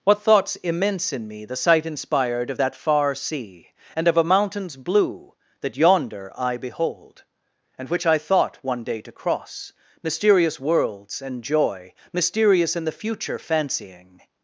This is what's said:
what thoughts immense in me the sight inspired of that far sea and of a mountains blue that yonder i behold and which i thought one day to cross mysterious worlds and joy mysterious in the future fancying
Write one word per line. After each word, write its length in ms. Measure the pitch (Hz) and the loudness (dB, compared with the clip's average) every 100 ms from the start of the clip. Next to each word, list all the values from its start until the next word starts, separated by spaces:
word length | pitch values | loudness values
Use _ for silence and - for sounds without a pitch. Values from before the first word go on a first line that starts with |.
what 200 | - 208 | 2 2
thoughts 320 | - 214 190 - | 6 4 4 -6
immense 560 | 175 165 202 190 - | -4 -2 -2 -2 -6
in 140 | 127 107 | -6 -8
me 180 | 107 | -10
the 100 | 107 | -8
sight 300 | 127 180 165 | -2 2 2
inspired 640 | 160 151 - 143 123 120 123 | 0 -10 -2 0 0 -2 -4
of 80 | 127 | -2
that 180 | 135 | -2
far 400 | - - 147 143 | -2 0 2 2
sea 540 | 135 - 139 107 90 _ _ - - | -2 -6 -8 -8 -16 _ _ -10 0
and 100 | 170 | 2
of 80 | 160 | 4
a 80 | |
mountains 540 | 165 190 202 202 185 135 | 4 2 2 -4 -8 -8
blue 560 | 131 208 160 95 71 _ _ _ | 2 2 2 -4 -16 _ _ _
that 160 | 139 120 | -8 4
yonder 560 | 165 185 123 104 95 - | 6 6 2 -8 -12 -4
i 180 | 127 123 | -4 -4
behold 680 | 123 107 165 98 73 - _ _ _ _ _ - | -8 -4 -4 -4 -20 -20 _ _ _ _ _ -14
and 120 | 127 | -6
which 160 | 170 165 | 0 2
i 120 | 156 | 2
thought 400 | - 190 120 - | 2 2 2 -4
one 200 | 127 123 | -6 -4
day 200 | 117 113 | -4 -6
to 100 | 110 | -8
cross 640 | - 175 139 - - - _ _ _ | -6 -2 -2 -4 -16 -16 _ _ _
mysterious 560 | 165 - 208 190 170 - | -6 0 4 4 4 -2
worlds 640 | 139 165 123 101 98 - | -2 0 0 -4 -14 -12
and 220 | 135 123 | -8 -10
joy 500 | 113 151 131 95 92 _ _ | -2 0 0 -2 -14 _ _
mysterious 640 | 175 - 214 220 185 165 175 | -4 -2 2 4 4 2 -2
in 80 | 160 | -6
the 60 | |
future 460 | - 214 226 - 120 | -6 -6 -6 -6 -8
fancying 840 | - 160 143 - 98 90 92 90 _ _ | -2 -2 -2 -6 -10 -18 -20 -20 _ _